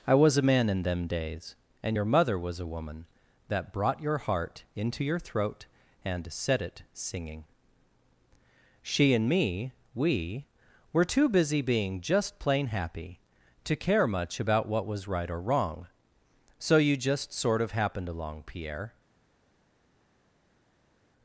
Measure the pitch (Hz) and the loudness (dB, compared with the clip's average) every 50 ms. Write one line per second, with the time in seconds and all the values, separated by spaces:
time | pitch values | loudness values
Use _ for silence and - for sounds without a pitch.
0 | _ - 131 139 151 156 127 139 135 135 131 127 117 107 95 95 87 90 87 90 | _ 4 6 8 8 6 6 4 4 6 4 4 4 2 2 2 0 0 0 0
1 | 87 82 87 82 80 80 80 82 - - - _ _ _ _ _ - 110 110 104 | -2 -2 -2 -2 -2 -4 -6 -10 -12 -16 -20 _ _ _ _ _ -4 -2 0 0
2 | 104 107 127 160 170 131 104 90 87 87 85 87 90 82 80 82 80 78 76 80 | 2 4 4 4 4 2 0 -2 -2 -4 -6 -6 -8 -8 -6 -8 -8 -10 -12 -14
3 | 82 _ _ _ _ _ _ _ _ - 107 95 85 - - 101 101 117 135 - | -16 _ _ _ _ _ _ _ _ -4 -4 -4 -4 -4 -4 0 0 0 0 -2
4 | 156 147 151 143 - - 98 87 85 - - - - _ _ 101 104 117 113 - | -4 -4 -4 -2 -2 -2 -2 -2 -2 -4 -10 -20 -20 _ _ -4 -4 -4 -2 -4
5 | 139 139 160 175 - - - 110 101 107 - _ - _ _ _ _ _ _ _ | -4 -4 -4 -4 -6 -4 -2 -2 -2 -2 -4 _ -20 _ _ _ _ _ _ _
6 | _ 98 90 90 80 82 - - - - 131 - 87 82 _ - - _ _ - | _ -4 -4 -4 -6 -8 -10 -6 -2 -2 0 0 -2 -6 _ -14 -20 _ _ -10
7 | - - - 90 82 78 78 78 78 _ _ _ _ _ _ _ _ _ _ _ | -10 -8 -8 -8 -8 -8 -10 -12 -14 _ _ _ _ _ _ _ _ _ _ _
8 | _ _ _ _ _ _ _ _ _ _ _ _ _ _ _ _ _ - - - | _ _ _ _ _ _ _ _ _ _ _ _ _ _ _ _ _ -6 2 4
9 | 143 139 127 110 110 117 160 190 156 98 87 92 120 131 - _ _ _ _ 113 | 6 6 6 4 2 2 2 2 0 0 -2 -4 -6 -8 -10 _ _ _ _ -2
10 | 139 175 147 92 82 82 101 135 143 _ _ _ _ _ _ _ _ _ - 165 | 0 0 0 0 -2 -4 -8 -10 -12 _ _ _ _ _ _ _ _ _ 2 2
11 | 175 - - 269 294 277 208 185 160 143 151 147 131 131 123 110 101 95 95 92 | 2 4 4 2 2 4 4 2 2 2 0 0 0 2 2 2 2 0 -4 -6
12 | 90 - 170 202 202 - - _ - 147 139 139 143 120 107 101 85 82 - 82 | -2 0 0 0 0 -2 -10 _ -2 0 0 2 0 -2 -2 -4 -4 -4 -6 -10
13 | 82 87 90 _ _ _ _ _ _ _ _ _ _ - 156 - - 175 202 220 | -12 -12 -14 _ _ _ _ _ _ _ _ _ _ -4 -4 -2 2 2 4 4
14 | 175 123 98 90 87 - - - 107 107 107 110 110 104 107 110 98 104 104 101 | 4 2 2 0 -2 -4 -4 -4 0 2 2 2 2 0 -2 -2 -2 -2 -6 -6
15 | 92 101 95 87 87 85 85 85 90 107 139 139 107 82 80 82 87 - _ _ | -4 -4 -4 -2 -2 -4 -6 -6 -2 0 0 0 0 -2 -4 -10 -14 -18 _ _
16 | _ _ _ _ _ _ _ _ _ _ _ _ - - 165 156 151 147 143 135 | _ _ _ _ _ _ _ _ _ _ _ _ 2 4 4 6 6 4 2 2
17 | 123 135 139 143 - - - - - 123 113 110 113 107 - 117 107 98 - 82 | 0 0 0 0 -4 -8 -8 -2 0 2 2 2 0 0 0 0 0 0 -2 -4
18 | 76 82 82 82 80 78 78 78 76 - - 85 78 76 76 76 101 110 _ _ | -6 -6 -6 -6 -6 -8 -8 -10 -14 -12 -10 -8 -8 -6 -6 -6 -8 -10 _ _
19 | _ _ _ _ _ _ _ _ _ _ _ _ _ _ _ _ _ _ _ _ | _ _ _ _ _ _ _ _ _ _ _ _ _ _ _ _ _ _ _ _
20 | _ _ _ _ _ _ _ _ _ _ _ _ _ _ _ _ _ _ _ _ | _ _ _ _ _ _ _ _ _ _ _ _ _ _ _ _ _ _ _ _
21 | _ _ _ _ | _ _ _ _